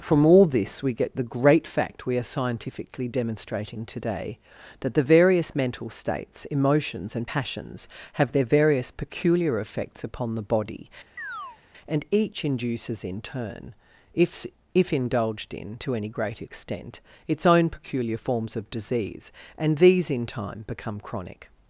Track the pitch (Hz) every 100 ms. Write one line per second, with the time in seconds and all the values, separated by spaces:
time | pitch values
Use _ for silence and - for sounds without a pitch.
0 | - 147 151 185 185 127 95 - 139 113
1 | 127 - 120 123 139 160 - - 123 -
2 | - 123 120 - 123 120 - - - -
3 | 123 127 113 110 - 107 107 110 110 120
4 | 117 95 - - _ - - - 131 135
5 | 131 160 180 180 160 147 127 - 113 -
6 | - 78 - - - 143 139 151 - 101
7 | 92 117 117 143 - - - - - -
8 | - - 131 139 120 147 151 139 127 -
9 | - - 175 175 170 110 110 - - -
10 | 113 - 120 113 107 110 104 - - -
11 | - - 988 1077 1077 906 _ - - 151
12 | - 208 208 - - 127 120 117 - 113
13 | 95 95 - 135 110 - - - _ _
14 | _ - 170 - - _ _ 185 175 147
15 | 123 123 113 110 - - 95 117 - 117
16 | 104 113 104 104 - - - 98 65 -
17 | _ - - 151 180 170 165 - - 135
18 | 117 113 - 120 113 113 98 113 - 123
19 | 98 - - - - - 156 147 180 185
20 | 156 127 117 - 101 101 107 117 - 104
21 | - 104 90 - - _